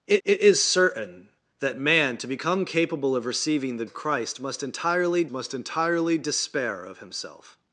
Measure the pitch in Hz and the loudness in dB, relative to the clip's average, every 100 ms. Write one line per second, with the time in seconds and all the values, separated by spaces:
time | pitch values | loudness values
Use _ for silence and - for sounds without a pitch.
0 | - 202 196 196 202 180 - 185 185 - | 4 2 4 6 6 6 4 4 4 2
1 | 98 90 95 _ _ _ 139 135 143 165 | -10 -12 -20 _ _ _ -4 0 2 4
2 | 139 117 120 135 160 190 180 165 170 160 | 4 -2 -6 -4 0 0 2 0 0 0
3 | 135 131 117 117 156 151 131 117 110 - | 0 0 -2 -4 0 0 0 -4 -6 -6
4 | 151 139 110 - 135 - 135 - 165 175 | -2 -2 -4 -6 -8 -6 -8 -4 -2 2
5 | 175 175 160 127 123 131 120 160 165 170 | 2 2 0 -4 -6 -8 -6 -2 0 0
6 | 165 165 147 139 - 147 120 95 92 95 | 0 0 -2 -4 -4 -2 -4 -4 -10 -16
7 | 98 - 82 76 - _ _ | -14 -12 -12 -18 -20 _ _